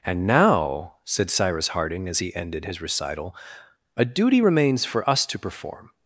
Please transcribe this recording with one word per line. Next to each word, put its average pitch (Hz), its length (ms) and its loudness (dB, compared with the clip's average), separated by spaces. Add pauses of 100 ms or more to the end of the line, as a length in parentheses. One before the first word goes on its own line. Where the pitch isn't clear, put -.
"And 90 220 -2
now," 92 680 2 (100)
said 95 240 -2
Cyrus 87 400 0
Harding, 87 380 -4
as 87 120 -2
he 90 160 -6
ended 82 300 -8
his 87 160 -10
recital, 78 540 -6 (600)
"a 120 80 4
duty 233 360 4
remains 151 460 4
for - 240 -2
us 135 180 2
to - 120 -8
perform. - 520 -10 (140)